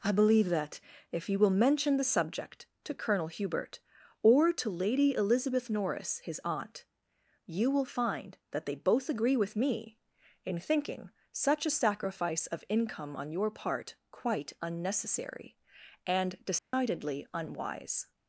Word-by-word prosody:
I 205 Hz, -, +2 dB
believe 215 Hz, 0 st, +6 dB
that 155 Hz, -4 st, -1 dB, 0.3 s
if 170 Hz, +2 st, -5 dB
you 195 Hz, -, +2 dB
will 205 Hz, -1 st, +6 dB
mention 275 Hz, +7 st, +4 dB
the 270 Hz, -1 st, +2 dB
subject -, -, -2 dB, 0.2 s
to 295 Hz, -, -5 dB
Colonel 200 Hz, -10 st, 0 dB
Hubert, 195 Hz, +4 st, -4 dB, 0.4 s
or 285 Hz, +10 st, +8 dB
to 290 Hz, -9 st, -2 dB
Lady 230 Hz, +10 st, +2 dB
Elizabeth 250 Hz, +3 st, +1 dB
Norris, 210 Hz, -3 st, -1 dB
his -, -, -7 dB
aunt, -, -, -5 dB, 0.6 s
you 200 Hz, +9 st, 0 dB
will 275 Hz, 0 st, +2 dB
find 225 Hz, -6 st, -3 dB
that 145 Hz, -, -4 dB
they 145 Hz, 0 st, -4 dB
both 230 Hz, -, +2 dB
agree 255 Hz, -1 st, +2 dB
with 215 Hz, -3 st, 0 dB
me 225 Hz, -3 st, -1 dB, 0.5 s
in 175 Hz, -2 st, -3 dB
thinking 295 Hz, -, -2 dB, 0.2 s
such 295 Hz, +2 st, +2 dB
a 300 Hz, -1 st, +3 dB
sacrifice 195 Hz, -, 0 dB
of 165 Hz, -, -7 dB
income 205 Hz, -10 st, -2 dB
on 140 Hz, +2 st, -7 dB
your 205 Hz, +6 st, 0 dB
part -, -, -5 dB, 0.2 s
quite 225 Hz, -, -3 dB
unnecessary, 190 Hz, -, -3 dB, 0.5 s
and 185 Hz, 0 st, 0 dB
decidedly 180 Hz, -, -2 dB
unwise. 165 Hz, -2 st, -4 dB
215 Hz, 140 wpm, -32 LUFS, 180-255 Hz, 0.6 s, or